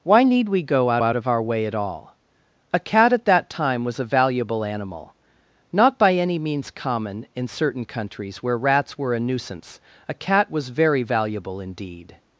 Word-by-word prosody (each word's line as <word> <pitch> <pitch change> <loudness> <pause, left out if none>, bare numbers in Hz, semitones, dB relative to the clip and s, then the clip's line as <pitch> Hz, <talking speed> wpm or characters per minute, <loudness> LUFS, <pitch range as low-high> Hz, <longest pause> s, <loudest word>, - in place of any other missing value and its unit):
Why 215 +8 +7
need 250 -4 +3
we 190 -3 +1
go 135 -4 +2
out 120 0 +2
out 115 +1 +2
of 125 0 -4
our 120 -2 +2
way 110 -1 -2
at 105 - -5
all? 100 -3 -6 0.6
A - - +2
cat 225 +3 +5
at 240 -2 +1
that 185 -4 +4
time 130 -6 -2
was 120 0 -5
a 130 - -2
valuable 125 -3 +1
animal: 100 -6 -9 0.6
not 250 +8 +5
by 200 -5 +6
any 180 -1 0
means 150 -3 -4
common: 110 -4 -5
in 125 0 -5
certain 130 -4 -3
countries 100 -4 -9
where 125 -1 0
rats 140 +3 +1
were 130 -4 -2
a - - -2
nuisance 115 -8 -6 0.3
a - - -5
cat 195 +2 +1
was 150 -4 -4
very 145 0 +2
valuable 105 -4 -3
indeed. 90 -2 -13
125 Hz, 190 wpm, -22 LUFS, 110-155 Hz, 0.6 s, Why